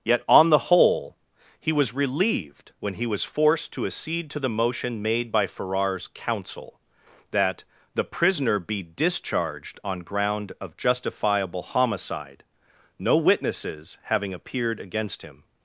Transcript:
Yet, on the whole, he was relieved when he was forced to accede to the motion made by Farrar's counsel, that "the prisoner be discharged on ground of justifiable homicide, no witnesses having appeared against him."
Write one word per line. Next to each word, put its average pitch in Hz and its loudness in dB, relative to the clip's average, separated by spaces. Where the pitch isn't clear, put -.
Yet, 117 2
on 151 10
the 151 4
whole, 98 4
he - -4
was 139 0
relieved 135 -2
when 101 -4
he 113 -4
was 107 -2
forced 156 0
to 120 -4
accede 160 -6
to - -6
the 131 -2
motion 117 -2
made 113 -2
by 107 2
Farrar's 95 -2
counsel, - -6
that 95 0
"the 107 0
prisoner 143 0
be 98 -6
discharged 82 -4
on 92 -4
ground 101 -2
of 90 -10
justifiable 101 0
homicide, 92 -2
no 113 4
witnesses 110 0
having 101 -2
appeared 113 -4
against 104 -6
him." 73 -16